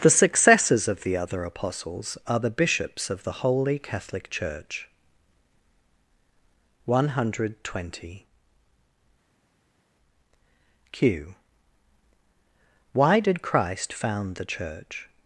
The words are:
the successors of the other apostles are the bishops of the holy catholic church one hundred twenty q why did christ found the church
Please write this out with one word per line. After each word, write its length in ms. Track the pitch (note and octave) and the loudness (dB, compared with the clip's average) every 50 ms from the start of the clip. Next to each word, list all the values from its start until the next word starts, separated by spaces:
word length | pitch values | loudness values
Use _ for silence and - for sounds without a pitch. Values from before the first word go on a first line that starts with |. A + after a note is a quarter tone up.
the 80 | - D#3+ | 8 8
successors 760 | - - G3 E3+ - - - A3+ A3+ - - - C3+ A2 - | 8 8 4 4 4 4 8 8 8 6 6 2 2 2 2
of 160 | A2+ G2+ - - | -2 -4 -4 -2
the 120 | F#2+ F2+ | -2 -2
other 280 | F2+ F2 - - F2+ F2 | -2 -2 -4 -4 -6 -6
apostles 720 | F2 - - - F#2 - - - E2 F2 G2+ G#2+ - - - - | -6 -6 -6 -6 -6 -6 -8 -10 -10 -10 -10 -10 -10 -12 -12 -4
are 140 | - A#2 A#2 | -2 0 0
the 100 | A2+ A#2 | 0 -2
bishops 600 | A2+ - E3 E3 - - - - _ - - - | 0 0 0 0 2 -2 -4 -6 _ -10 -6 -6
of 120 | G2 F#2 - | -6 -4 -4
the 200 | - F2 - - | -8 -6 -2 0
holy 340 | B2+ B2+ C3 C3+ C#3 C#3+ | 0 2 2 2 0 -2
catholic 540 | C#3+ - - - F#2+ - - - F#2 - - | -4 -4 -8 -8 -8 -8 -8 -10 -10 -8 -8
church 580 | - - F#2+ D#2+ D2 D#2 - _ - - - _ _ _ _ _ _ _ _ _ _ _ _ _ _ _ _ _ _ _ _ _ _ _ _ _ _ _ _ _ _ _ _ _ _ _ _ _ _ _ _ | -8 -6 -6 -6 -6 -8 -12 _ -12 -12 -12 _ _ _ _ _ _ _ _ _ _ _ _ _ _ _ _ _ _ _ _ _ _ _ _ _ _ _ _ _ _ _ _ _ _ _ _ _ _ _ _
one 240 | A#2 A#2+ B2+ C#3+ D3 | 0 2 2 2 2
hundred 540 | B2+ C3 A#2+ A2 G#2 - A2 G#2+ A2 _ _ | 0 -2 -2 -2 -2 -2 -4 -4 -4 _ _
twenty 640 | - - F#2+ F2 E2+ - - - E2+ F2+ G2 _ _ _ _ _ _ _ _ _ _ _ _ _ _ _ _ _ _ _ _ _ _ _ _ _ _ _ _ _ _ _ _ _ _ _ _ _ _ _ _ _ _ _ _ _ _ _ _ _ _ _ _ _ _ | -10 -8 -8 -10 -10 -12 -14 -14 -14 -16 -18 _ _ _ _ _ _ _ _ _ _ _ _ _ _ _ _ _ _ _ _ _ _ _ _ _ _ _ _ _ _ _ _ _ _ _ _ _ _ _ _ _ _ _ _ _ _ _ _ _ _ _ _ _ _
q 420 | - - - B2 F#2 D2+ D2 E2+ F#2+ _ _ _ _ _ _ _ _ _ _ _ _ _ _ _ _ _ _ _ _ _ _ _ _ _ _ _ _ _ _ _ - | -4 2 2 2 2 0 -8 -14 -18 _ _ _ _ _ _ _ _ _ _ _ _ _ _ _ _ _ _ _ _ _ _ _ _ _ _ _ _ _ _ _ 4
why 260 | B2 C#3 D#3 G3 A3+ | 4 6 6 6 4
did 220 | G#3 G3 F#3 E3+ | 4 2 0 0
christ 500 | - - - C#3+ G2 F2 F#2+ - - - | -2 0 0 2 2 0 -4 -6 -8 -10
found 440 | - - - A2+ G#2 G2+ G2+ F#2+ F2+ | -6 -4 -2 -2 0 -2 -4 -4 -6
the 100 | - F#2 | -8 -8
church 640 | - - - F2 D#2 D#2 F2 G2+ _ - - - - _ _ _ | -8 -8 -8 -8 -8 -8 -12 -14 _ -14 -14 -14 -16 _ _ _